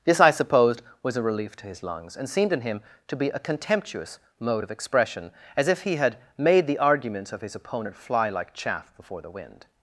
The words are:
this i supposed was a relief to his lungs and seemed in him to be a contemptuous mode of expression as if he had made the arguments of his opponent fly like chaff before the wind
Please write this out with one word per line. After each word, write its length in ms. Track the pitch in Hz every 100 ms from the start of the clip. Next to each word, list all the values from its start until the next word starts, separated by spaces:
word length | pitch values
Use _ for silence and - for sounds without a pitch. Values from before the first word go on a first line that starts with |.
this 160 | - 170
i 120 | 165
supposed 500 | 147 135 131 120 117 - _
was 120 | 131
a 60 | 120
relief 340 | 113 107 104 -
to 100 | 101
his 160 | 95
lungs 340 | 90 82 85 -
and 120 | 131
seemed 220 | 190 208
in 100 | 156
him 200 | 117 104 - _ -
to 80 |
be 140 | 139 139
a 100 | -
contemptuous 800 | - 151 - 208 - 98 80 - _ _
mode 260 | 117 110
of 80 | 104
expression 600 | 110 - 127 110 - 87 _ - -
as 100 | 143
if 160 | 185
he 140 | 202 156
had 200 | 131 113 _ -
made 300 | 151 185 147
the 120 | 143
arguments 540 | 143 147 123 101 98
of 80 | 104
his 140 | 104
opponent 420 | 104 - 123 107 92
fly 320 | - 120 110
like 240 | 95 87
chaff 400 | - 120 90 -
before 260 | - - 90
the 100 | 82
wind 360 | 95 76 - - _